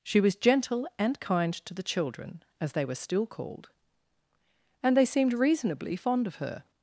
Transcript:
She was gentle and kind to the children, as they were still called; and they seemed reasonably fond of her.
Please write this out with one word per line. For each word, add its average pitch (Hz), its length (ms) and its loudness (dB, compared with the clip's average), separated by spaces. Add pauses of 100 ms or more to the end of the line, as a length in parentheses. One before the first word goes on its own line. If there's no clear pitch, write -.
She - 180 4
was 196 140 4
gentle 247 520 2 (100)
and 233 220 0
kind 170 340 0
to - 200 -12
the 185 100 -8
children, - 600 -6 (160)
as 151 120 -4
they 147 140 -2
were 127 100 -6
still 202 320 -2
called; - 420 -10 (1120)
and 254 160 4
they 269 80 6
seemed 262 280 2
reasonably 240 640 0
fond 247 360 -2
of - 80 -10
her. - 260 -6 (200)